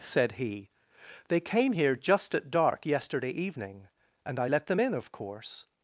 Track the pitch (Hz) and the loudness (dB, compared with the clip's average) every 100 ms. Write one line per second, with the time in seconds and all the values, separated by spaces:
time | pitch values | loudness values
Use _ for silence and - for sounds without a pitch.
0 | - 143 120 110 120 101 98 _ _ _ | 0 2 2 0 -6 -6 -12 _ _ _
1 | - - _ 170 - 214 269 180 143 123 | -20 -20 _ 0 2 2 2 4 2 2
2 | - 196 - 160 139 165 151 - 156 143 | 4 2 2 -4 0 2 2 2 -2 -2
3 | - 139 127 127 190 143 98 98 98 _ | 0 -4 -4 -4 -6 -6 -10 -10 -20 _
4 | _ _ - 131 127 147 - 190 254 135 | _ _ -8 -4 0 0 2 0 2 -2
5 | - - 101 104 - - - _ | -6 -12 -10 -10 -14 -16 -20 _